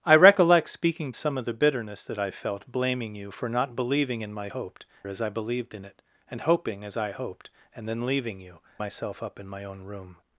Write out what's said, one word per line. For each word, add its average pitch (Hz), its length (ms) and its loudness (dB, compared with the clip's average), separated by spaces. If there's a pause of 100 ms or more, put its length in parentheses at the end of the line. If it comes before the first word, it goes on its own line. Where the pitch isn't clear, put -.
I 156 120 8
recollect 175 540 8
speaking 156 460 -2
some 143 200 -2
of 127 80 -2
the 117 80 -2
bitterness 113 540 0
that 104 140 -6
I 98 100 0
felt 101 420 -8
blaming 127 440 -2
you 101 160 -10
for 120 180 -6
not 123 240 -2
believing 123 480 0
in 104 100 -8
my 104 180 -8
hoped 101 380 -10 (200)
as 98 140 -6
I 113 80 0
believed 113 460 -4
in 98 100 -12
it, - 160 -20 (300)
and 120 100 -8
hoping 110 460 0
as 101 100 -8
I 107 160 -2
hoped 101 380 -10 (260)
and 110 100 -10
then 117 200 -2
leaving 120 340 -2
you, 90 200 -18 (180)
myself 104 420 -6
up 104 200 -8
in 98 80 -12
my 101 160 -10
own 98 160 -10
room." 95 380 -12 (200)